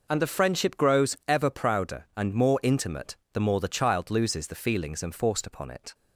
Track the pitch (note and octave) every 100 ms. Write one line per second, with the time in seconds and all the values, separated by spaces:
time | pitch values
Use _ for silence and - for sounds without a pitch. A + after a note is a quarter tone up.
0 | _ D3+ D#3 - F#3+ F3+ C#3 - C#3+ C#3
1 | C#3 - - D3 C#3 - B2 G#2 F#2 -
2 | - - G2+ G#2+ B2+ C3+ B2 C3+ - C#2+
3 | - - _ - G#2 G2 G2 - B2+ F#2
4 | - A2 A2+ E2+ - - B2 G#2+ D#2 D#2
5 | F2 - A#2 G2+ - - C2 B1 - -
6 | _